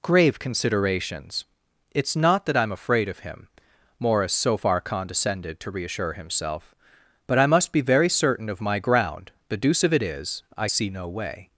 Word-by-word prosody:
Grave 175 -5 +5
considerations. 100 -6 -2 0.5
'It's 140 +2 -1
not 175 +5 +4
that 150 -4 0
I'm 110 -3 +2
afraid 110 +2 0
of 95 - -8
him,' - - -14 0.5
Morris 110 -6 +1
so - - +2
far - - +1
condescended 90 -2 -3
to 100 - -8
reassure 90 -3 -5
himself; 75 0 -5 0.5
'but 125 - +2
I 135 - +7
must 170 +3 +4
be 155 - +3
very 135 +6 +4
certain 130 -11 +1
of 100 - -7
my 105 -1 -1
ground, 125 +5 0 0.2
the 110 - -3
deuce 145 - +2
of 175 -2 +3
it 155 - +3
is, - - -5
I - - -2
see 105 -3 0
no 95 -2 -9
way. 85 - -9
115 Hz, 175 wpm, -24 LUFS, 95-145 Hz, 0.5 s, I